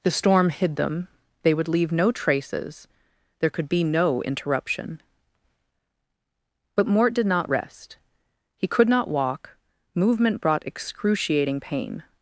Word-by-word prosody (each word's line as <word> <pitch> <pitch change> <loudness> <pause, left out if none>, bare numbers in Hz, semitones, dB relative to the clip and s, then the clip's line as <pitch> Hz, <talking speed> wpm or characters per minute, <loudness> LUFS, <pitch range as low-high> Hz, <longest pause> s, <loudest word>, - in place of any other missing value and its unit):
The 185 - +2
storm 185 0 +4
hid 170 0 -2
them, 165 +4 -3 0.4
they 160 - +5
would 165 +1 -2
leave 170 0 +1
no 175 +7 +3
traces, 140 - -3 0.5
there 160 - +2
could 155 -1 -6
be 175 0 +2
no 160 -4 +1
interruption. 140 +3 -4 1.7
But 200 - +3
Mort 225 +3 +4
did 235 -1 +1
not 180 -3 +1
rest. - - -5 0.6
He - - -3
could 235 -1 +4
not 245 0 +2
walk; 135 -3 -3 0.4
movement 225 +3 +2
brought 155 -1 0
excruciating 150 -10 -1
pain. - - -7
170 Hz, 135 wpm, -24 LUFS, 150-205 Hz, 1.7 s, they